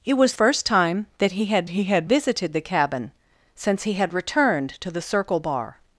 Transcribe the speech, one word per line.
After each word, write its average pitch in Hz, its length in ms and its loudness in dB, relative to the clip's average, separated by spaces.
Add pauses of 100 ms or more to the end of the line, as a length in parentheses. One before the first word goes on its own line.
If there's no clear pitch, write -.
It 269 120 0
was 254 200 4
first 240 300 2
time 190 400 2 (120)
that 196 120 2
he 202 160 -2
had 190 240 0
he 190 180 -2
had 180 260 0
visited 226 440 0
the 160 80 0
cabin 143 500 -2 (420)
since 196 300 -2
he 214 100 -2
had 185 180 -2
returned 180 680 0
to 185 100 -8
the 170 140 -6
Circle 196 360 0
Bar. 135 380 -6 (220)